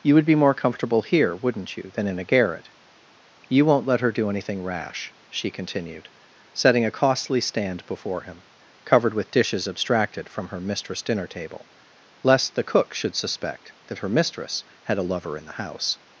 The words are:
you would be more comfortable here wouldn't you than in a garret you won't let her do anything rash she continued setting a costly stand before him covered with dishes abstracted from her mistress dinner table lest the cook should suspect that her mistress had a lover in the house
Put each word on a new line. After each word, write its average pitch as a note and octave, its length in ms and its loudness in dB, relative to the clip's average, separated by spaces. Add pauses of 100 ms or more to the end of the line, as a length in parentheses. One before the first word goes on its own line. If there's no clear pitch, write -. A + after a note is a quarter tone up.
you D3 120 6
would D#3 100 8
be D#3+ 100 6
more C#3+ 200 6
comfortable A#2+ 480 0
here A2+ 320 2
wouldn't G#2+ 420 -4
you F#2+ 160 -12
than G#2 140 -2
in F#2 100 -2
a F#2 60 -6
garret F#2+ 480 2 (760)
you C3+ 180 6
won't C#3+ 200 4
let B2 160 2
her A#2+ 100 2
do G#2+ 200 0
anything G2 320 -4
rash F2+ 500 -8 (160)
she - 220 -6
continued E2+ 580 -8 (440)
setting A#2+ 300 4
a A2 80 0
costly C3 480 0
stand F#2+ 460 -4
before F#2 380 -6
him F2 200 -18 (400)
covered A#2 300 4
with G#2+ 180 -2
dishes A2 360 2
abstracted G2+ 600 -2
from F#2+ 200 -10
her F#2 120 -8
mistress - 440 -6
dinner G2+ 240 -2
table - 400 -12 (560)
lest C3 320 4
the A#2 80 0
cook - 320 0
should - 200 -4
suspect - 580 -8 (140)
that G#2 120 -10
her G2 100 -6
mistress - 540 -2 (200)
had G#2 140 -2
a F#2 80 -2
lover F2 320 -4
in D#2 80 -12
the D#2 160 -12
house - 380 -6 (200)